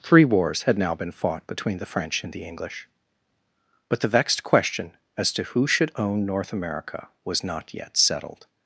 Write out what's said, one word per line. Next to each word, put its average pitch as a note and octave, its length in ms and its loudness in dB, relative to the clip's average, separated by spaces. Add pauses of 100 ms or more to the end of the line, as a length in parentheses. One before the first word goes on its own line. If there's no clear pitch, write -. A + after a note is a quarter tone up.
Three E3 240 10
wars F2+ 380 2
had A2 140 4
now F2 180 0
been F2 160 -8
fought F2 360 -4
between F#2+ 300 -4
the F2+ 80 -8
French - 380 -6
and F2+ 100 -12
the F2+ 100 -12
English, E2+ 440 -12 (1000)
but - 140 0
the - 60 0
vexed A#2 360 2
question - 480 2 (260)
as - 160 0
to A#2+ 100 -4
who B2 240 0
should D#3 280 0
own G#2 300 -2
North G2 260 -4
America E2+ 580 -8 (140)
was F2+ 200 -4
not E2 300 -8
yet - 240 -8
settled. - 500 -2 (180)